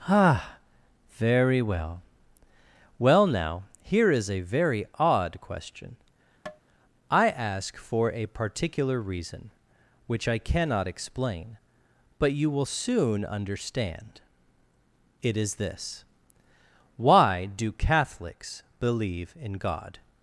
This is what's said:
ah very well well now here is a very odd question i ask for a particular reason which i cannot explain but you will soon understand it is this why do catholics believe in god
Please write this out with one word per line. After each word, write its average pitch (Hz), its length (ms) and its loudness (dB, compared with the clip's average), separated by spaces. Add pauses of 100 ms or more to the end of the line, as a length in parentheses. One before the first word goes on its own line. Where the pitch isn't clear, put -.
ah 180 500 4 (540)
very 127 500 2
well 87 400 -4 (960)
well 160 300 6
now 90 380 -2 (180)
here 220 260 4
is 110 220 2
a 95 80 -2
very 110 480 -2 (100)
odd 120 440 2
question - 560 -14 (1120)
i 202 200 4
ask 104 500 -4
for 113 320 0
a 107 160 -6
particular 131 760 -4
reason 95 480 -8 (560)
which 117 240 -2
i 117 80 0
cannot 123 500 0
explain 110 720 -8 (600)
but 143 140 2
you 147 180 0
will 139 160 -2
soon 120 580 -2
understand 101 960 -8 (1000)
it 117 140 -2
is 107 200 -2
this - 500 -8 (920)
why 113 540 6
do 101 240 -4
catholics - 920 -2 (160)
believe 104 560 -2
in 107 200 -8
god 92 440 -6 (240)